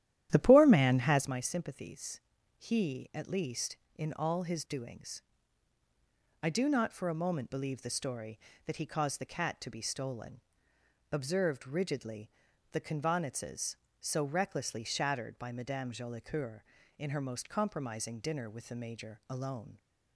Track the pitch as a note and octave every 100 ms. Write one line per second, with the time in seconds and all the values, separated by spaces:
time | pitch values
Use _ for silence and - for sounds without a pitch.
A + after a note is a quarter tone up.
0 | _ _ _ D3 - C4+ D4+ E3+ C3 B2+
1 | B2 C#3+ - B2+ - C#3 D3+ - - -
2 | - - _ _ _ _ - A#3 F3 B2+
3 | - D#3 - F#3+ D3 A#2+ - - _ -
4 | D#3 - D#3 F3 E3+ E3+ - C#3 A#2 -
5 | - - _ _ _ _ _ _ _ _
6 | _ _ _ _ D#3+ D#3 C#4 C4+ A3+ -
7 | F3+ D#3+ F3+ D#3+ A#2 C3+ C3+ C3 B2 -
8 | C#3 A#2+ A2 A2 - - - D3+ D3+ D#3+
9 | D3 - C3+ - E3 - B2+ A2+ - -
10 | C3+ A#2 C3+ B2+ _ _ _ _ _ _
11 | _ D3+ C3+ F#3 F3+ C3 C3 D#3 F#3+ C#3
12 | A2+ G#2+ G#2+ _ _ _ _ D#3 - D#3
13 | D#3+ F3 C#3+ - C#2 - - - _ _
14 | - D#3+ C#3+ E3+ G3 C#3+ - A2+ A2+ -
15 | C#3+ C3+ A2 G#2+ B2 A#2+ B2 C3+ B2+ A2+
16 | A#2+ A#2 - D#3 B2 A2 _ - - -
17 | D3 D3 C3+ B2 - - G#3 D#3 B2+ A2
18 | A2+ A#2 D3+ D3+ A2+ A2+ - A#2+ A#2 A2+
19 | A2 G#2+ - C3 C3+ C3 G2+ G2+ _ _
20 | _